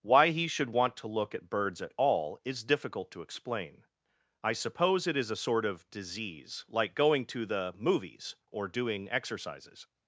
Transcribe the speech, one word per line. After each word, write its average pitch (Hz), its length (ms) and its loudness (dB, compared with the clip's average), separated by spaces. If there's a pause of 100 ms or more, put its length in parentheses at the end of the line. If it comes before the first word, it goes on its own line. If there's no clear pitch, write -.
Why 139 300 8
he 165 160 -2
should 139 240 -2
want 123 260 2
to - 100 -10
look 107 280 -2
at 87 140 -8
birds 98 300 0
at 92 160 -8
all 95 480 0
is 123 200 -6
difficult 113 480 0
to - 100 -12
explain. 98 640 -8 (600)
I 110 100 0
suppose 180 520 0
it 160 100 0
is 123 140 0
a 110 60 -2
sort 113 280 2
of 98 280 -4
disease, 90 760 -10
like 110 280 -2
going 143 320 4
to 117 180 -4
the 95 320 -2
"movies" 104 580 -2 (180)
or 101 160 -4
doing 107 420 -4
exercises. 95 760 -8 (180)